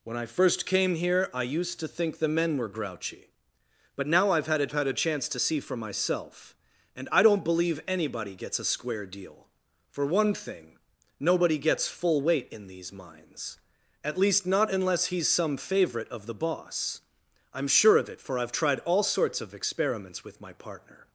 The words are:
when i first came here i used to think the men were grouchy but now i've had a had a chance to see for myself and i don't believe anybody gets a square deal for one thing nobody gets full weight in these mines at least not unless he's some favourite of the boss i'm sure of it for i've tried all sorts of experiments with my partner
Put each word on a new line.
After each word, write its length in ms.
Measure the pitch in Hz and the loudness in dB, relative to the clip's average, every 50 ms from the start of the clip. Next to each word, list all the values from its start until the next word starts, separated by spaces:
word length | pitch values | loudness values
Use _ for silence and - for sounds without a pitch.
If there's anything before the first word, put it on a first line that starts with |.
| _ | _
when 140 | 113 113 | -6 -4
i 80 | 120 120 | -4 -4
first 400 | 113 - - 185 180 170 - - | -4 2 4 4 4 4 0 -2
came 300 | - 185 190 190 185 175 | 0 2 2 2 2 0
here 340 | 160 175 175 180 185 185 - | 0 0 2 2 2 0 0
i 120 | - 127 123 | -2 -4 -2
used 360 | 123 139 165 175 - - - | 0 -2 -2 -2 -4 -6 -6
to 80 | 160 | -8
think 300 | 147 - - 170 165 151 | -8 -2 -2 -2 -2 0
the 100 | - 160 | -2 0
men 300 | 151 156 160 165 165 151 | 0 2 2 2 0 0
were 100 | 135 120 | 0 -2
grouchy 600 | 101 92 110 104 95 90 - - - - - - _ _ _ _ _ _ _ _ _ _ _ _ _ _ | -4 -4 -4 -4 -4 -6 -8 -10 -10 -10 -12 -20 _ _ _ _ _ _ _ _ _ _ _ _ _ _
but 120 | - 139 | -6 -2
now 240 | 147 160 180 196 202 | 2 4 4 4 4
i've 160 | 180 156 135 | 2 2 2
had 120 | 156 156 147 | 2 2 0
a 140 | 143 131 143 | 0 0 0
had 120 | 147 143 | 0 0
a 140 | 135 127 - | 0 0 0
chance 260 | - 165 156 143 - - | 0 0 0 -2 -4 -4
to 100 | - | -4
see 220 | 131 - - 160 143 | -2 -2 0 -2 -2
for 160 | - - 131 | -2 -4 -6
myself 800 | 117 110 107 98 - - - 147 110 82 76 - - - - _ _ _ _ _ _ _ _ _ | -4 -4 -6 -4 -4 -2 -2 -2 -2 -4 -10 -16 -20 -20 -20 _ _ _ _ _ _ _ _ _
and 120 | 127 135 139 | -12 -6 2
i 100 | 156 175 | 4 6
don't 220 | 208 214 208 196 - | 8 8 6 6 2
believe 360 | 156 170 170 175 175 160 147 - | 0 2 2 2 0 0 -2 -2
anybody 480 | - 185 185 165 139 117 117 107 101 98 | -2 0 0 0 -2 -2 -4 -6 -6 -6
gets 240 | 92 117 98 - | -8 -6 -6 -4
a 60 | - 107 | -4 -2
square 420 | - - - - 123 113 107 101 | -4 -4 -4 -4 -4 -4 -4 -6
deal 440 | 95 92 98 95 80 76 - - _ _ _ _ _ _ _ _ _ | -8 -10 -12 -12 -12 -14 -18 -20 _ _ _ _ _ _ _ _ _
for 120 | _ 139 143 | _ -2 0
one 300 | 143 160 202 214 214 196 | 2 4 4 4 2 0
thing 460 | - - 123 98 85 80 80 - _ _ _ _ _ _ _ _ _ | -2 -6 -10 -10 -10 -14 -20 -20 _ _ _ _ _ _ _ _ _
nobody 400 | 135 165 185 175 175 165 160 147 | 2 2 4 4 4 2 2 2
gets 260 | 123 156 139 - - | 2 0 2 2 -2
full 360 | - - - - 175 160 143 | -6 -6 -2 0 2 2 4
weight 260 | 135 160 170 135 117 - | 4 2 2 2 0 -6
in 180 | 120 107 101 | -12 -12 -12
these 240 | 92 95 92 90 - | -12 -12 -12 -12 -12
mines 680 | 98 98 92 85 82 80 80 82 - - - - - _ _ _ _ _ _ _ _ _ - | -12 -14 -16 -16 -18 -20 -20 -20 -16 -12 -12 -12 -12 _ _ _ _ _ _ _ _ _ -8
at 160 | 147 147 180 | -6 0 2
least 260 | 190 202 185 - - | 2 2 2 2 2
not 260 | 180 190 196 214 208 | 2 2 4 4 2
unless 340 | 202 190 185 185 180 165 - | 2 0 2 2 2 0 0
he's 220 | - 180 180 151 | -2 -2 -2 0
some 300 | - - - 170 156 143 | 2 2 2 2 0 -2
favourite 500 | 131 - - 190 196 185 135 110 117 110 - | -4 -4 0 2 2 2 2 2 -6 -6 -6
of 180 | 123 110 98 | -10 -8 -8
the 60 | 110 110 | -8 -6
boss 680 | 95 160 165 151 - - - - - - - - - _ _ _ _ _ _ _ _ _ _ | -4 -2 -2 -2 -4 -8 -10 -8 -6 -6 -6 -8 -10 _ _ _ _ _ _ _ _ _ _
i'm 140 | - 135 139 | -6 -4 -2
sure 320 | 135 - - - 220 196 | 2 2 6 6 8 6
of 100 | 147 117 | 6 4
it 120 | 104 92 - | 0 -10 -12
for 180 | - - 135 | -6 -4 -2
i've 140 | 123 123 120 | -2 -2 -2
tried 260 | - - 165 147 139 123 - | -2 0 2 2 0 0 0
all 160 | 170 175 202 | 2 2 2
sorts 400 | 196 - - 196 170 135 - - | 2 2 2 2 2 2 0 -4
of 100 | 120 92 | -8 -8
experiments 720 | 101 98 - - - - 151 139 120 107 98 92 85 - - | -8 -8 -8 -6 -2 0 0 0 0 -4 -6 -10 -12 -12 -14
with 160 | 107 95 _ | -14 -14 _
my 120 | 95 92 | -16 -16
partner 500 | 90 _ - 110 98 92 _ - 82 - - _ | -16 _ -12 -12 -12 -12 _ -20 -20 -20 -20 _